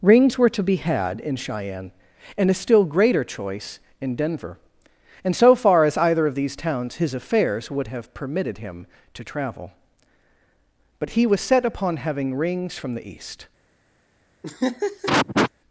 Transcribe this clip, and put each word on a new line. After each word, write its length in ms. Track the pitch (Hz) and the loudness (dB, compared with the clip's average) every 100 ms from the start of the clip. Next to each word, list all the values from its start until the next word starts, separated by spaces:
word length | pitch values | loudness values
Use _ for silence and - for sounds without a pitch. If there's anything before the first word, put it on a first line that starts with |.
Rings 360 | 180 233 262 - | 8 8 6 4
were 120 | 240 | 2
to 140 | 226 | 2
be 140 | 185 180 | 0 0
had 420 | 160 127 92 101 | 0 0 -2 -4
in 160 | 151 | -6
Cheyenne, 560 | 131 - 107 101 95 92 _ _ _ - - | -6 -6 -6 -6 -8 -12 _ _ _ -14 0
and 120 | 185 | 0
a 60 | |
still 300 | 185 - 220 | 0 4 4
greater 380 | 175 156 226 190 | 4 2 2 2
choice 560 | 123 - 98 101 - - _ _ | -2 -8 -8 -8 -10 -18 _ _
in 160 | 135 | -6
Denver; 420 | 123 151 160 87 87 _ _ _ _ _ - | -4 -4 -4 -10 -14 _ _ _ _ _ -6
and 120 | 190 | -4
so 220 | 180 240 | 6 6
far 280 | 247 214 175 | 8 6 6
as 140 | 151 151 | 4 4
either 280 | 165 165 | 2 2
of 100 | 156 | 0
these 200 | 135 139 | 0 -6
towns 420 | - 165 131 123 - | -4 -4 -4 -6 -4
his 160 | 165 | -4
affairs 560 | 127 - 226 143 107 - | -4 -2 0 2 -2 -4
would 200 | 139 117 | -6 -6
have 240 | 123 - | -8 -12
permitted 460 | - 135 165 147 98 | -12 -6 -4 -4 -6
him 280 | 110 87 98 _ _ | -10 -12 -16 _ _
to 100 | - | -18
travel. 480 | 120 147 135 98 87 _ _ _ _ _ _ _ _ _ _ _ _ _ | -10 -6 -6 -8 -16 _ _ _ _ _ _ _ _ _ _ _ _ _
But 100 | 151 | -4
he 160 | 233 233 | 0 2
was 140 | 202 | 0
set 240 | - 254 | 2 2
upon 320 | 233 - 185 160 | 2 -4 -4 -4
having 400 | 147 139 135 131 | -4 -4 -4 -2
rings 420 | 170 180 180 - | -4 -4 -6 -8
from 160 | 139 | -8
the 100 | 117 | -8
East. 420 | 101 - - - - _ _ _ _ _ _ _ _ _ 151 - 254 247 403 403 381 302 - - - _ _ | -10 -16 -18 -18 -20 _ _ _ _ _ _ _ _ _ -18 -4 -4 -2 -6 -6 -2 0 0 0 0 _ _